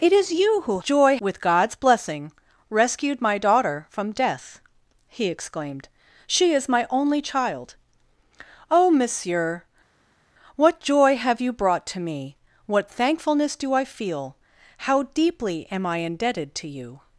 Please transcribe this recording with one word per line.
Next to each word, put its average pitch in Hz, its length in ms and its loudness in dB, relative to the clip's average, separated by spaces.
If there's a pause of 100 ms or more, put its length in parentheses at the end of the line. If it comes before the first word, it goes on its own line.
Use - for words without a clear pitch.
"It 339 100 4
is 381 220 2
you 392 280 2
who 196 200 -4
joy, 277 400 2
with 196 180 -4
God's 180 360 2
blessing, 156 580 0 (360)
rescued 247 520 0
my 214 160 0
daughter 202 520 0
from 208 220 -6
death," 208 480 -4 (480)
he - 200 -4
exclaimed. 147 600 -8 (400)
"She 349 260 2
is 269 140 0
my 240 220 0
only 285 320 0
child. 208 560 -6 (920)
Oh, 349 220 6
monsieur, 175 720 0 (920)
what 320 240 4
joy 277 380 4
have 233 240 -2
you 247 100 -2
brought 185 360 0
to 185 120 -8
me, 143 380 -8 (280)
what 202 240 0
thankfulness 294 680 0
do 269 180 -4
I 269 100 2
feel, 156 520 -8 (420)
how 269 240 0 (140)
deeply 220 560 0
am 190 120 -4
I 170 140 -2
indebted 170 560 -4
to - 140 -12
you! 127 320 -14 (180)